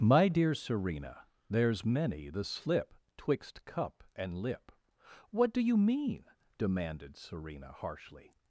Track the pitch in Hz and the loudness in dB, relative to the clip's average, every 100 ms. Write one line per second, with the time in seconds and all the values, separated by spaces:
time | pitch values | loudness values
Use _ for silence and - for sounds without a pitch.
0 | 104 143 196 165 160 147 - 110 92 76 | 8 8 6 4 2 0 -2 -2 -2 -4
1 | 69 - - _ _ 107 117 107 113 127 | -8 -14 -20 _ _ 2 2 2 0 0
2 | 156 76 71 90 101 - 156 170 - - | 0 -4 -6 -6 -6 -6 -2 -2 -2 -14
3 | _ - - 139 - - - - - _ | _ -8 -2 -2 -2 -20 -10 -6 -6 _
4 | - - 95 87 117 - - _ _ _ | -20 -8 -6 -4 -4 -6 -12 _ _ _
5 | - - - 208 240 247 233 226 208 269 | -20 -20 -8 0 0 2 2 4 4 2
6 | 285 69 - _ _ - 104 92 82 78 | -2 -6 -12 _ _ -4 0 0 -2 -6
7 | 71 - - 82 78 73 67 - 85 76 | -12 -16 -12 -10 -10 -12 -14 -10 -10 -10
8 | - - - _ _ | -16 -20 -20 _ _